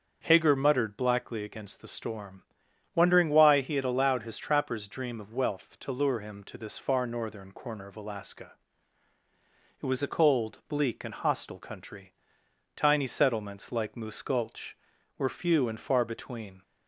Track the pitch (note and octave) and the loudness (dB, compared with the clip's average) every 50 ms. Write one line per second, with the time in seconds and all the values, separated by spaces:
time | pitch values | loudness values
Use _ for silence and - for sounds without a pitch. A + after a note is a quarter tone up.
0 | _ _ _ _ - - D#3+ E3 D#3 D#3 C#3+ C3+ C#3 D3 D3 C3 A2+ G#2 G#2 - | _ _ _ _ 2 4 4 6 6 4 4 4 4 4 4 4 0 -2 -2 -2
1 | B2+ B2 B2 B2+ - - A#2+ A2 G#2 G#2 - G#2+ G#2+ G#2 - - - G#2+ - - | 0 2 2 0 -2 -4 -6 -6 -6 -8 -10 -10 -10 -10 -12 -14 -12 -10 -10 -8
2 | - B2 A2 A2 G2+ G2 F#2+ F#2+ _ _ _ _ _ _ _ _ _ _ _ E3 | -6 -6 -8 -6 -10 -12 -16 -20 _ _ _ _ _ _ _ _ _ _ _ 4
3 | E3+ F3+ F3 F3+ E3+ D#3 D3 D#3 D#3 D3+ C#3+ C#3+ C3 - D3+ C#3 B2+ B2+ B2 C3 | 4 6 6 4 4 6 8 8 10 10 8 6 2 0 -2 0 0 2 2 2
4 | C3+ C#3 C3 B2 G#2+ A2+ G#2+ - - - D3 D3 D3 - A#2+ A2 F#2+ G2 - C3 | 2 2 2 0 -2 -6 -8 -8 -2 0 0 0 0 0 -6 -6 -6 -10 -8 -8
5 | B2+ B2 A#2+ A2 G#2 G#2 A2+ B2+ C3 A#2 G2 F#2 - - - _ - - B2+ B2+ | -6 -6 -6 -8 -10 -6 -2 0 0 0 -2 -4 -12 -20 -20 _ -8 -6 -2 0
6 | C#3+ C#3 B2+ A2 G#2 G#2+ G#2 G2+ G2+ - - A#2 A2+ G#2+ - - - - C3+ B2+ | 0 0 0 -2 -4 -8 -10 -10 -12 -12 -10 -10 -8 -8 -8 -6 -2 0 0 0
7 | B2+ A#2+ A#2 A#2+ A2+ A2 G2+ G2+ G2 F#2+ - - - A#2+ A2 G#2 G2 G2 F#2+ G#2+ | 0 -2 -4 -4 -6 -6 -8 -10 -14 -14 -16 -12 -10 -8 -8 -8 -10 -12 -10 -10
8 | G2+ G#2 G2+ G2+ F#2+ - - - F#2 F2 - _ _ _ _ _ _ _ _ _ | -8 -8 -8 -8 -8 -10 -10 -10 -14 -18 -18 _ _ _ _ _ _ _ _ _
9 | _ _ _ _ _ _ _ _ _ _ _ _ _ _ _ _ - C3 C3 B2 | _ _ _ _ _ _ _ _ _ _ _ _ _ _ _ _ -4 -2 -2 -2
10 | C#3+ - - - E3 D3+ C#3 B2 A2+ A2 - - _ _ D3 C#3+ D3 C3 - _ | -2 -4 2 4 4 4 4 2 0 -4 -8 -16 _ _ -2 0 0 0 -2 _
11 | - A2+ G#2+ - - D#3 C3+ - - - G2 F#2 - - A2 F#2+ - - G#2+ G2 | -10 -10 -10 -2 0 0 0 0 -4 -10 -12 -14 -10 -12 -12 -12 -10 -14 -14 -14
12 | F#2 - _ _ _ _ _ _ _ _ _ _ _ _ _ - - D3 D3 D3 | -16 -18 _ _ _ _ _ _ _ _ _ _ _ _ _ 0 2 2 4 2
13 | C#3 B2 - - D3 C3+ A#2+ G#2+ G#2 G2+ G2+ G2 - - A#2+ A#2 A2 G#2+ _ A#2+ | 0 -2 2 2 2 4 4 0 -4 -6 -8 -8 -8 -4 -2 -2 -2 -2 _ -8
14 | A2 A2 - - - - C3 B2 A2+ A2 - - - - - _ _ _ _ _ | -8 -6 -8 -8 -4 -2 0 0 0 -2 -8 -14 -14 -14 -16 _ _ _ _ _
15 | _ _ _ - C#3 B2+ - - - F3 E3+ D3+ B2+ A#2 A2 G#2 - - C3+ B2 | _ _ _ -4 -4 -4 -4 -2 0 2 2 4 2 0 -2 -6 -2 2 2 2
16 | A#2+ A2 A#2 - - - B2+ A#2 A2 G2 F#2+ F#2 _ _ _ _ _ | 2 0 -4 -8 -8 -10 -8 -8 -8 -12 -14 -20 _ _ _ _ _